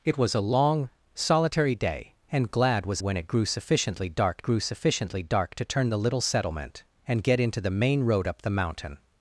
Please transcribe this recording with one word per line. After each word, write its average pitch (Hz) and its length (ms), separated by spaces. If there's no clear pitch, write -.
It 156 140
was 123 160
a 110 80
long, 135 480
solitary 160 640
day, 85 400
and 131 180
glad 117 360
was 95 160
when 98 200
it 85 100
grew 113 180
sufficiently 101 640
dark 90 320
grew 117 180
sufficiently - 640
dark 90 320
to - 100
turn 127 260
the 104 80
little 120 220
settlement 82 640
and 113 160
get 127 160
into 117 220
the 95 100
main 131 320
road 104 240
up 85 140
the - 80
mountain. 82 480